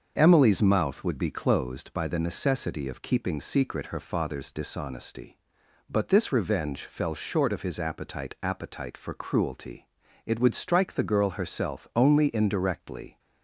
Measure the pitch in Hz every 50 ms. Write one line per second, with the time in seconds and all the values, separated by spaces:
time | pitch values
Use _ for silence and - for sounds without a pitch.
0 | _ _ _ 139 147 175 180 151 135 110 98 - 110 95 101 95 80 71 71 -
1 | - 90 80 67 85 78 - - - 131 113 82 65 62 65 - - - _ 87
2 | 82 78 85 82 82 85 - - - 139 135 - - - 80 78 67 65 65 -
3 | - - 127 123 - 95 80 73 - - - 139 135 - - 78 - - - 76
4 | - - - 85 80 73 76 71 67 - _ 76 76 - - 90 73 69 65 62
5 | - - - - 60 53 _ _ _ _ _ _ _ _ _ _ _ _ - 110
6 | 104 - 185 214 - - - 117 92 80 107 90 78 73 71 69 - - - -
7 | 95 85 80 - - - - 160 143 113 104 90 - 92 80 - 82 80 78 -
8 | 78 - - 71 69 65 - _ - 92 92 _ 87 - - - 67 64 - -
9 | - - 80 _ - - - 120 90 69 65 - - 64 58 - _ _ _ _
10 | _ _ _ _ _ - 113 113 120 123 110 - - - 175 180 190 - - -
11 | 107 87 107 104 101 98 90 - 90 - - - 101 78 69 - - - _ 120
12 | 127 143 147 151 151 143 - 107 107 101 104 95 90 95 85 - _ - 67 58
13 | 57 - _ _ _ _ _ _